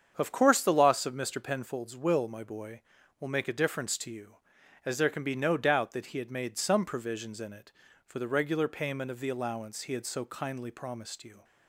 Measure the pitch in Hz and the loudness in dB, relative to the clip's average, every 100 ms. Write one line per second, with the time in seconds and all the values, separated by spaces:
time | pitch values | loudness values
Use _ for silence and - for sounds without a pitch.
0 | _ - 147 - 269 254 - 151 143 131 | _ -4 -4 6 6 8 6 8 8 8
1 | 139 127 135 131 - 135 120 131 113 127 | -2 -4 -4 -6 -4 -6 -4 -8 -8 -2
2 | 156 160 113 110 107 107 107 117 _ _ | 2 2 0 -8 -10 -10 -10 -14 _ _
3 | _ _ 135 139 131 123 156 - 117 - | _ _ -4 -2 -2 0 0 0 -6 -6
4 | 120 110 101 _ _ _ - - 131 127 | -6 -12 -14 _ _ _ -20 -8 -6 2
5 | 151 156 135 131 147 160 143 143 113 127 | 2 2 -4 0 2 4 4 4 2 -6
6 | - 139 120 131 123 107 - 208 185 131 | -6 -8 -6 -6 -6 -4 2 2 2 -4
7 | 117 110 113 107 110 104 - _ - _ | -4 -6 -6 -8 -10 -12 -20 _ -20 _
8 | _ 127 120 139 147 156 151 - 147 135 | _ -8 0 0 0 0 0 -2 -4 -4
9 | 127 123 135 127 120 113 107 - - 127 | -6 -4 -4 -2 -2 -4 -8 -10 -6 -6
10 | - 139 120 - 139 131 120 - 131 120 | -4 -6 -6 -6 -6 -4 -8 -8 -10 -8
11 | 110 - 117 101 _ _ | -10 -14 -16 -20 _ _